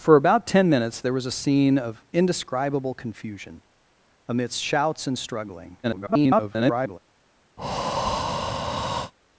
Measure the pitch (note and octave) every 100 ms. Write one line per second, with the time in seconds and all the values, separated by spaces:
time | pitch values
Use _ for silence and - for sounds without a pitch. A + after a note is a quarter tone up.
0 | - D3+ D#3+ A3+ - F#3+ F#3 C3+ A#2 -
1 | B2+ C3 B2+ - D3 C#3 C#3 C3+ A#2 A2
2 | _ E3+ F3+ E3+ - B2+ C#3+ C#3 C3 B2
3 | A#2 G2+ A2+ G2+ - E2 _ _ _ _
4 | _ _ - A#2+ A#2+ - - D3 D#3 D3
5 | - B2+ - A#2 G#2 F2 E2 F2+ A#2+ G#2
6 | G2+ D3 C#3+ B2+ G#2+ A2 A#2+ B2 B2 F2
7 | _ _ _ _ _ - - - - -
8 | - - - - - - - - - -
9 | - _ _